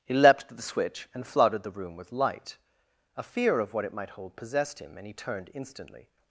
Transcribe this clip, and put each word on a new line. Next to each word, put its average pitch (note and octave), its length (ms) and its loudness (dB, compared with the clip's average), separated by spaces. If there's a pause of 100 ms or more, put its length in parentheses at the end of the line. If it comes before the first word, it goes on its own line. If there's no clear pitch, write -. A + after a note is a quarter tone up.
He - 80 -4
leapt C#3 360 8
to A#2+ 60 -18
the A#2 60 -12
switch - 520 -4
and B2 120 -10
flooded A2 380 4
the G#2 80 -8
room F2+ 240 -10
with F2+ 160 -16
light. B2 460 -4 (600)
A B2+ 60 -8
fear A3+ 360 0
of G2+ 140 -4
what G#2 120 -2
it - 80 -8
might G2 180 -10
hold F#2+ 240 -14
possessed C#3 440 -4
him, D#2+ 180 -16
and F#2 100 -14
he G#2+ 60 -14
turned G2 400 -10
instantly. D2+ 560 -14 (200)